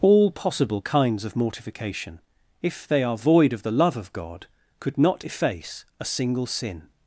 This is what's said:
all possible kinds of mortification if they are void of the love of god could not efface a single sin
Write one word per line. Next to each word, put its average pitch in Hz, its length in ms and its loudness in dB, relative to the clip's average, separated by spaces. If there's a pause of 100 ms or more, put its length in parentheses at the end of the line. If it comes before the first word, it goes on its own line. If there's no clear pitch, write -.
all 202 300 6
possible 113 500 -2
kinds 123 440 0
of 107 100 -10
mortification 107 840 -6 (400)
if - 260 -6
they 143 160 2
are 120 140 -2
void 143 360 6
of 107 80 -8
the 113 100 -4
love 156 240 2
of 104 180 -10
god 85 340 -12 (320)
could - 180 -6
not 165 280 2
efface - 600 -6 (140)
a - 60 -12
single 123 420 -4
sin 90 420 -10 (180)